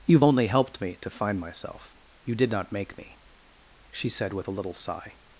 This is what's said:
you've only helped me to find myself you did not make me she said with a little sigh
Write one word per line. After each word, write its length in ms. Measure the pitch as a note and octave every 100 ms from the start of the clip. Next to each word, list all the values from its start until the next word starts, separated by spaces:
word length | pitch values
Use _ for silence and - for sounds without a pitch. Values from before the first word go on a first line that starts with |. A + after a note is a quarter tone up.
| -
you've 180 | E3
only 240 | D3 B2+ A2
helped 340 | B2+ B2+ -
me 140 | F#2+ E2+
to 80 | G2
find 300 | - G#2 G2
myself 560 | E2+ - - - - - - -
you 100 | -
did 180 | A#2 B2+
not 200 | G#2+ -
make 260 | G#2 G2 -
me 220 | - - - - - - - - -
she 200 | - B2
said 220 | - G2
with 160 | G2 F2+
a 80 |
little 200 | G2 F#2+
sigh 420 | F2 - E2+ G2+ - -